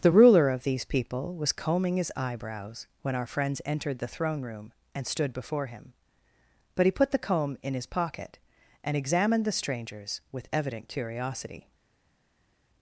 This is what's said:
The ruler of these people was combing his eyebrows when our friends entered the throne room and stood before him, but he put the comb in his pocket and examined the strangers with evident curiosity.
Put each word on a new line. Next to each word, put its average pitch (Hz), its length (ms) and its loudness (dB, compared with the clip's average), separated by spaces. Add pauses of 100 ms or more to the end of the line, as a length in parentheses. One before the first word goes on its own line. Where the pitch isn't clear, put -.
The 170 100 8
ruler 185 400 10
of 127 140 -2
these 131 220 -2
people 139 500 -2
was 151 160 -2
combing 180 460 0
his 180 180 -4
eyebrows 110 720 -8 (160)
when 131 140 -2
our 123 100 -4
friends 139 380 -2
entered 147 340 -4
the 127 80 -4
throne 156 340 -4
room 110 300 -10 (240)
and 135 100 -6
stood 139 280 -2
before 143 340 -6
him, 117 260 -16 (840)
but 180 80 4
he 190 60 6
put 269 200 2
the 254 80 0
comb 151 440 0
in 135 100 -4
his 123 120 -4
pocket - 540 -6 (460)
and 147 100 -2
examined 180 480 2
the 214 80 0
strangers 113 680 -8 (100)
with 127 220 -8
evident 139 340 -4
curiosity. 123 840 -8 (1120)